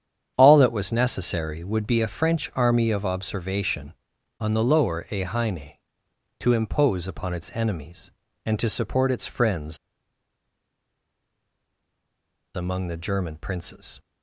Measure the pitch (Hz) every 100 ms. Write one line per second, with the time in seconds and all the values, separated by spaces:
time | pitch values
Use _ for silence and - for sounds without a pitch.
0 | _ _ _ - 135 151 131 113 98 117
1 | 127 - 90 90 78 78 90 110 107 117
2 | 110 - 160 165 - - 120 120 113 104
3 | 98 92 - 98 90 98 98 - 73 -
4 | _ _ _ _ 107 110 117 156 107 82
5 | - 101 87 113 113 90 73 - _ _
6 | _ _ _ _ 123 120 107 - 143 92
7 | 87 - 92 87 - 113 113 87 76 85
8 | - _ _ _ - 107 113 - 113 131
9 | 131 123 - - 117 87 76 - _ _
10 | _ _ _ _ _ _ _ _ _ _
11 | _ _ _ _ _ _ _ _ _ _
12 | _ _ _ _ _ 92 87 92 90 82
13 | 92 98 87 80 - 90 - - - -
14 | _ _